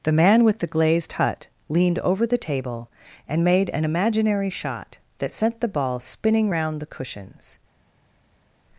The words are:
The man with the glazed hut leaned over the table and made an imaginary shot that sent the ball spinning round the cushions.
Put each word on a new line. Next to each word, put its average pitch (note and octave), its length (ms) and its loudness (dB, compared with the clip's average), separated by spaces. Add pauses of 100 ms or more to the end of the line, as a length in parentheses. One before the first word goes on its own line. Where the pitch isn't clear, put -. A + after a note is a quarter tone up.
The E3 80 0
man F#3 320 6
with A3 160 2
the E3 80 -2
glazed D#3+ 460 0
hut - 320 -2 (240)
leaned F3 300 2
over F#3+ 260 0
the A#3+ 120 0
table B2+ 520 -4 (400)
and D#3+ 140 0
made F3+ 260 2
an D#3 160 0
imaginary G3+ 640 0
shot B2+ 480 -8 (220)
that C3+ 120 -4
sent A3+ 300 -2
the A#3 60 0
ball C3+ 320 -2
spinning A3 500 0
round D#3+ 340 -2
the D3+ 60 -8
cushions. - 720 -12 (1200)